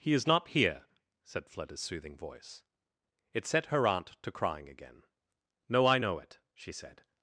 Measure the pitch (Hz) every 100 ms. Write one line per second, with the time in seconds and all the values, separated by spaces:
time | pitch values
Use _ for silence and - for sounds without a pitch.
0 | 156 143 139 165 - 156 95 71 _ _
1 | _ _ _ - - - 76 71 - 85
2 | 78 71 78 - - - _ _ _ _
3 | _ _ _ 113 - 160 - 147 113 92
4 | - - - - 92 76 71 65 65 60
5 | _ _ _ _ _ _ _ 123 127 131
6 | 110 80 - - _ _ - - 73 -
7 | _ _